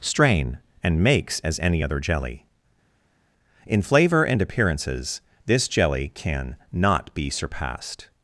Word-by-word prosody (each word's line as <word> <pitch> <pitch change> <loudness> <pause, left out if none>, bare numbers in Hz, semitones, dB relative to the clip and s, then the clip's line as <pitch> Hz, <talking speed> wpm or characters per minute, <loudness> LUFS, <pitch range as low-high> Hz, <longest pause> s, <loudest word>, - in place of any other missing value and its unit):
Strain 80 - +3 0.3
and 85 -1 +1
makes - - +3
as 80 0 -3
any 85 -1 +1
other 75 -1 -3
jelly. 70 -5 -4 1.2
In 105 -2 +1
flavor 160 - +5
and 125 -4 +1
appearances 65 -8 -2 0.2
this 125 +2 +3
jelly 70 - 0
can 65 -3 -6 0.2
not 100 +3 +1
be 75 -4 -4
surpassed. 70 - -7
80 Hz, 125 wpm, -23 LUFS, 70-110 Hz, 1.2 s, flavor